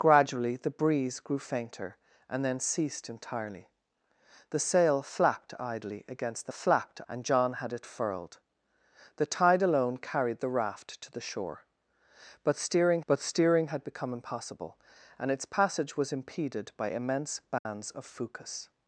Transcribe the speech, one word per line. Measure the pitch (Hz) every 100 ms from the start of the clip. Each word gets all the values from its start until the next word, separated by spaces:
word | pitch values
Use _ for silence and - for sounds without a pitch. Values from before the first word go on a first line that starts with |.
Gradually | 160 147 143 127 120
the | 123 151
breeze | - 156 151 127 -
grew | - 139
fainter, | - 127 117 - 95 - _ _ -
and | 131
then | 135 131
ceased | - - 151 - -
entirely. | 113 - 120 107 92 - _ _ _ _ _ _ - _
The | 147
sail | - 180 170 139
flapped | - - 165 113 - -
idly | 123 113 107 104 -
against | 127 120 110 -
the |
flapped, | - 196 143 - - -
and | 120
John | 120 131 127 123
had | 120
it | 120 -
furled. | - 110 92 85 - _ _ _ _ _ _ - -
The | 151
tide | - 180 180
alone | 185 147 123 127
carried | - 147 123 113
the | 131
raft | 127 107 95 - -
to | -
the | 120
shore, | - 117 90 71 _ _ _ _ _ - - -
but | - 147
steering | - 175 175 170 156
but | 139
steering | - - 165 165 156
had | 147
become | 143 - 131
impossible, | 120 - 120 - - 82 _ _ - - -
and | 131
its | 135 -
passage | - 196 - 143 -
was | 139
impeded | 139 - - 143 117 101 -
by | 107
immense | 113 123 135 151 - _
bands | 127 110 104 107
of | -
FUCUS. | - - 117 - - - - _